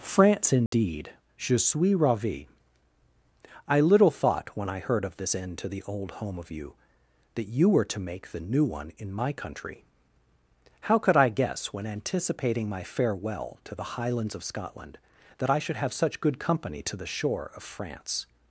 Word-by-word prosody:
France, 200 +1 +6
indeed! 115 - +1 0.3
Je 125 - +2
suis 175 - +4
ravi! 115 - +1 1.2
I 145 0 +4
little 195 +6 +8
thought 145 - -1
when 100 -2 -4
I 95 +1 -5
heard 110 -1 -1
of 95 -2 -8
this 95 -2 -1
end 90 -2 -7
to 95 - -6
the 95 0 -8
old 100 -2 -7
home 100 -5 -7
of 85 - -13
you 75 -3 -10 0.6
that 115 -3 -4
you 145 - +4
were 205 - +5
to 105 - -5
make 90 0 -9
the - - -7
new 125 - +2
one 75 - -7
in 100 -3 -10
my 120 +7 -1
country; 140 - -11 1.0
how 225 - +7
could 185 -5 +4
I 135 -3 +8
guess 105 - -2
when 100 0 -7
anticipating 115 - -2
my 95 -3 -6
farewell 110 0 -3
to - - -12
the - - -8
Highlands 120 -3 -2
of - - -10
Scotland - - -9 0.4
that 130 +1 0
I 145 - +4
should 155 0 -4
have 135 -3 -2
such 165 -3 -1
good 150 -5 0
company 160 - -2
to - - -4
the - - -10
shore - - -3
of - - -15
France?" - - -6
115 Hz, 180 wpm, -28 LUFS, 95-145 Hz, 1.2 s, little